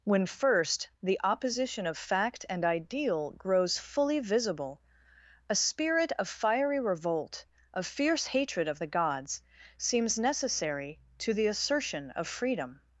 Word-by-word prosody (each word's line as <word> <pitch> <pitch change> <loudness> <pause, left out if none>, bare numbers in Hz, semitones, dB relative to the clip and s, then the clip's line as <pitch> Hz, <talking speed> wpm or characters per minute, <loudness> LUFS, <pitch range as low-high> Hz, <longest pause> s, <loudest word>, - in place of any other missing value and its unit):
When 200 -2 +4
first 175 - +2
the 190 +1 +1
opposition 245 +1 0
of 165 -1 -2
fact 200 +8 -1
and 180 -2 -2
ideal 165 - 0
grows 185 0 +2
fully 290 +1 0
visible, 195 - -1 0.7
a - - +1
spirit 325 0 +3
of - - -2
fiery 275 +6 +1
revolt, 170 - -2 0.3
of 185 0 -4
fierce 295 - +1
hatred 260 - 0
of 150 -1 -3
the 165 - -5
gods, 145 - -1 0.3
seems 230 -2 +2
necessary 165 - -1 0.2
to 225 - 0
the 220 0 +2
assertion 210 - 0
of 170 - -4
freedom. 140 - -3
200 Hz, 135 wpm, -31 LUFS, 165-260 Hz, 0.7 s, When